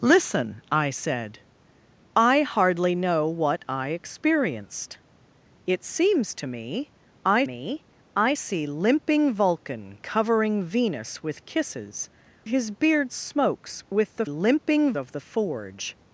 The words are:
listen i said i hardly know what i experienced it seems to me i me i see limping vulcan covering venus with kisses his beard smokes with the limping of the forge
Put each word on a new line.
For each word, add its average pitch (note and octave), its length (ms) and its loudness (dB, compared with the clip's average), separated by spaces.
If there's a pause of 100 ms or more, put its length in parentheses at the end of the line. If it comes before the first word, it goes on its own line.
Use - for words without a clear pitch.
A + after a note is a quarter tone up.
listen D#3+ 680 4
i D3 180 2
said A#2+ 520 -4 (720)
i B3 260 6
hardly F3+ 540 2
know F3 320 2
what D#3+ 400 0
i C3 220 -4
experienced F3 1080 -2 (720)
it F#3 160 -2
seems F4 500 0
to - 140 -8
me B2+ 440 -8 (320)
i A3+ 220 4
me C#3 420 -6 (300)
i A#3 200 2
see E3 320 -4
limping C4 680 2
vulcan C#3 680 -2
covering G#3+ 600 0
venus E3+ 580 -4
with - 240 -8
kisses - 640 -6 (320)
his A3+ 280 -2
beard D4 420 0
smokes - 760 -4
with G#3 280 0
the A3+ 100 -2
limping C#4 680 2
of C3+ 160 -6
the G3 80 -6
forge A2 760 -6 (180)